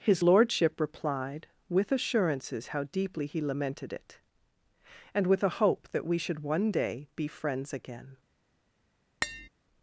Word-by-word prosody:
His 190 -5 +4
lordship 175 -2 +6
"replied 150 -1 -3 0.2
with 190 +6 +2
assurances 170 - 0
how 145 -1 -2
deeply 170 -1 -3
he 155 +2 -4
lamented 140 -1 -3
it, - - -12 0.9
and 200 -1 +2
with 195 +1 +4
a 195 - +2
hope 210 -3 +2
that - - -3
we 170 0 +2
should 170 -1 -3
one 155 +9 0
day 140 - -2
be 155 - -2
friends 140 -2 -5
again." 130 0 -10
155 Hz, 135 wpm, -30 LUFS, 140-190 Hz, 0.9 s, lordship